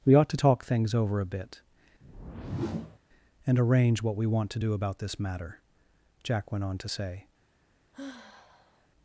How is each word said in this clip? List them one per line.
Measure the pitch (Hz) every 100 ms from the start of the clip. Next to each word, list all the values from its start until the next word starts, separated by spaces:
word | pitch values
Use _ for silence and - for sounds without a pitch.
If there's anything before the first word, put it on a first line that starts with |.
"We | -
ought | 139 151
to | 143
talk | 143 123
things | - 117 110
over | 117 107 104
a | 92
bit, | 98 - - _ _ _ _ - - - - - - - - - - _ _ _ _ -
and | 123
arrange | 120 127 120 110
what | 110 101
we | 113
want | 113 104
to | 113
do | 110
about | 107 101 95
this | 101 -
matter," | 101 90 80 - _ _ _ _ _ _
Jack | - 110 -
went | 104
on | 98 95
to | 107
say. | - 98 92 - _ _ _ _ _ _ - 277 240 - - - _ _ _ _ _